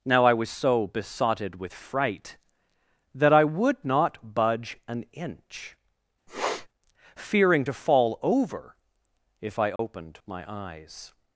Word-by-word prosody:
Now, 125 -1 +5
I 120 - +8
was 115 -1 -3
so 120 -7 0
besotted 100 0 -4
with 95 -1 -10
fright - - -5 0.8
that 150 +2 +5
I 155 0 +9
would 215 - 0
not 130 -5 -1
budge 115 0 -1
an 120 -1 -8
inch, - - -12 1.4
fearing 180 -9 +3
to 140 - -4
fall 125 -7 +2
over 260 -1 -2 0.6
if 110 0 -10
I 105 -1 +1
opened 95 -9 -9
my 90 -3 -11
eyes. 85 -7 -14
115 Hz, 120 wpm, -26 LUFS, 105-145 Hz, 1.4 s, I